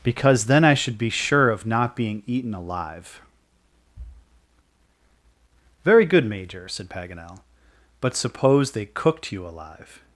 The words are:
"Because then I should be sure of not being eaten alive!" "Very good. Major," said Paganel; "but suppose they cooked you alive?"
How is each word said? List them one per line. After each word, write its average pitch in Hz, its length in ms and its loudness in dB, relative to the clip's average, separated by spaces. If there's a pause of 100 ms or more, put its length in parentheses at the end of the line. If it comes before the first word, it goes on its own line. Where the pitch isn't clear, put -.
"Because 127 420 2
then 139 200 4
I 147 120 6
should 120 220 -6
be 113 120 -4
sure 139 400 2
of 107 160 -4
not 117 300 -2
being 107 300 -4
eaten 123 280 -4
alive!" 87 680 -10 (2500)
"Very 208 220 6
good. 160 200 4
Major," 92 440 -10
said 92 220 -12
Paganel; 87 520 -14 (580)
"but 127 160 -2
suppose 135 580 2
they 104 120 -8
cooked - 460 -2
you 92 160 -10
alive?" 80 560 -20 (120)